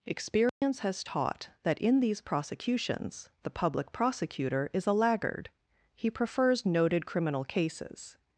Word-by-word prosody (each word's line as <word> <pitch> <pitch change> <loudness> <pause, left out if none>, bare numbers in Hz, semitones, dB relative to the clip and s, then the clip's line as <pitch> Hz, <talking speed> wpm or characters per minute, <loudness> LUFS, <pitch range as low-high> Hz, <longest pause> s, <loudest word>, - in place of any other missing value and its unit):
Experience 250 +4 +1
has 190 -2 -2
taught - - -3 0.2
that - - +1
in 245 +6 +5
these 215 -5 +1
prosecutions 230 +11 -3
the - - -6
public - - -2
prosecutor 145 - -1
is 190 +1 -2
a 205 - +5
laggard. 225 +1 +1 0.4
He 230 - -2
prefers 245 +1 +2
noted 170 -2 +3
criminal 150 -7 -1
cases 160 +2 -4
205 Hz, 130 wpm, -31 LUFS, 165-240 Hz, 0.4 s, in